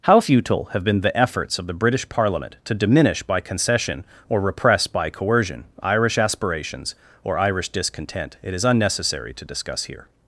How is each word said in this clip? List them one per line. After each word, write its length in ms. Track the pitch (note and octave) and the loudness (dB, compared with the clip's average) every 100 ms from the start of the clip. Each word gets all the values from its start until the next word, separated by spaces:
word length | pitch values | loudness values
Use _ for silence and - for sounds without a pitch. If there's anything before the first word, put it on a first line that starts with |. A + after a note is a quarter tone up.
How 140 | - G#3+ | 8 6
futile 520 | - B2+ - F#2 - | 8 2 4 -2 -2
have 140 | G#2+ | -2
been 160 | F#2+ G2+ | 2 2
the 160 | F#2+ - | 2 2
efforts 420 | B2+ G2 D2+ - | 0 0 -6 -6
of 80 | F2+ | -8
the 60 | |
British 360 | F2 A2+ B2+ - | 0 0 0 -4
Parliament 460 | - G#2+ E2+ C2 - | 0 0 0 -6 -14
to 120 | - | -8
diminish 480 | G#2 G#2 C#3+ C3+ - | -2 4 6 6 2
by 180 | - F#2 | -2 -4
concession 640 | - F#2+ - A#2+ - C2+ - - _ | -2 -4 0 0 -2 -8 -10 -20 _
or 100 | A2 | -2
repress 480 | G2 - B2+ G2+ - | -2 2 4 4 0
by 240 | F2+ D#2+ | -2 -4
coercion 540 | - G2 A#2 F#2 B1 - - | -4 0 0 0 -6 -16 -8
Irish 340 | F#2+ G#2+ A2+ A#2 | -2 0 2 2
aspirations 800 | G#2+ - G2 D#2+ D2+ C2 - - _ _ | 0 0 -4 -4 -8 -10 -12 -14 _ _
or 120 | - E2 | -6 0
Irish 300 | G2+ F#2 - | 0 0 -4
discontent 720 | G2 - - D#2 F#2+ C#2+ - | -6 -6 -8 -10 -8 -8 -10
it 140 | F#2+ | -8
is 80 | F#2 | -2
unnecessary 680 | A#2+ A#2+ G2+ - F2 C#2+ A#1 | 2 4 2 0 -4 -6 -10
to 120 | B1+ | -14
discuss 400 | - C#2+ - C2+ | -12 -10 -8 -8
here. 240 | - C2+ - _ | -8 -14 -20 _